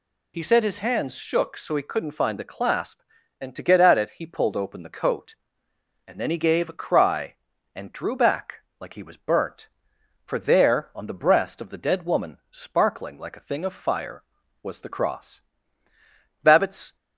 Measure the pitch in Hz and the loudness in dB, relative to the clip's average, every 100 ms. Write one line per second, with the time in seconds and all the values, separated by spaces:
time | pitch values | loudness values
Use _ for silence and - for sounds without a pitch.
0 | _ _ _ 170 156 233 208 - 220 240 | _ _ _ -8 4 4 4 -2 -2 -2
1 | 135 - - 233 - - - 147 135 226 | -2 -8 -2 0 0 -4 -4 -4 -2 -4
2 | 160 - 123 104 101 - 240 104 - - | -4 -2 -2 0 -10 -4 0 0 -4 -12
3 | _ _ _ _ 131 127 143 180 180 127 | _ _ _ _ -10 -4 4 6 8 6
4 | 107 _ 165 - 117 101 98 95 82 - | 2 _ -12 -2 0 0 -6 -8 -16 -2
5 | 156 104 - - _ _ _ _ _ _ | -2 -2 -8 -20 _ _ _ _ _ _
6 | - 92 123 165 160 165 170 - - 170 | -18 -6 -4 0 0 0 -2 -8 2 4
7 | 101 78 71 _ _ _ _ - 101 - | 4 2 -6 _ _ _ _ -14 -14 -6
8 | 175 247 233 82 - - _ _ 92 107 | -6 2 2 2 -8 -20 _ _ -14 -12
9 | 82 - - 160 85 - - _ _ _ | -16 -12 0 0 0 -8 -20 _ _ _
10 | _ _ - 123 135 180 139 127 - 107 | _ _ -8 -6 2 4 6 2 -2 -14
11 | 104 92 147 175 92 - 98 95 131 180 | -12 -4 2 2 2 -8 -10 -6 -2 -2
12 | 165 151 85 73 _ - - 165 208 208 | 0 -2 -4 -12 _ -18 -4 0 0 -2
13 | 80 - 82 85 _ 143 185 185 - 90 | -12 -10 -12 -14 _ -6 -6 -4 -2 -2
14 | 73 - _ _ _ _ 101 - - - | -4 -12 _ _ _ _ -10 -8 -10 -4
15 | 95 64 - - _ _ _ _ _ _ | -4 -4 -12 -16 _ _ _ _ _ _
16 | _ _ _ _ 156 160 190 - - _ | _ _ _ _ 6 6 6 -4 -6 _
17 | _ | _